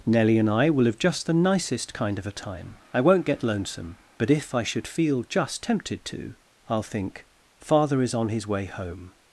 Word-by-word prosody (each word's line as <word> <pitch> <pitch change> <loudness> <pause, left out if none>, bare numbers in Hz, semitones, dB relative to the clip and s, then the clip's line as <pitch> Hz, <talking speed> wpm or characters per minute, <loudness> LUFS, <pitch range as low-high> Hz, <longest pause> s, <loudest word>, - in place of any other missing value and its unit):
Nellie 110 -1 +5
and 110 -1 +3
I 120 +9 +4
will 135 -6 +4
have 115 -2 +1
just 170 +2 0
the 165 - 0
nicest 170 -8 +1
kind 100 -1 -3
of 100 - -8
a 105 - -6
time. - - -12 0.2
I 125 - +2
won't 180 +3 +6
get 145 -2 -1
lonesome, 95 -6 -4 0.2
but 115 +4 0
if 145 -3 +1
I 120 - +1
should 110 +1 -4
feel 150 -7 0
just - - -2
tempted - - -3
to, - - -10 0.3
I'll 110 -2 -1
think, 100 -2 -8 0.3
Father 150 -3 +3
is 125 -1 0
on 115 -1 0
his 110 -1 -4
way 100 -2 -3
home. 90 -1 -11
115 Hz, 205 wpm, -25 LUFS, 105-145 Hz, 0.3 s, won't